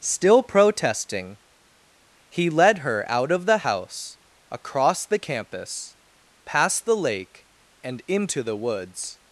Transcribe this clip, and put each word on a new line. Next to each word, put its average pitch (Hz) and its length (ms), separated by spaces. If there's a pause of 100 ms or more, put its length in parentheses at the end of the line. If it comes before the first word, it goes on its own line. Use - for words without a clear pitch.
Still 214 380
protesting, 117 960 (920)
he 170 220
led 175 300
her 117 300
out 127 220
of 180 140
the 214 180
house, - 560 (320)
across - 560
the 208 140
campus, - 800 (480)
past 156 400
the 226 120
lake, 110 500 (360)
and 127 240
into 185 360
the 110 140
woods. 104 600 (140)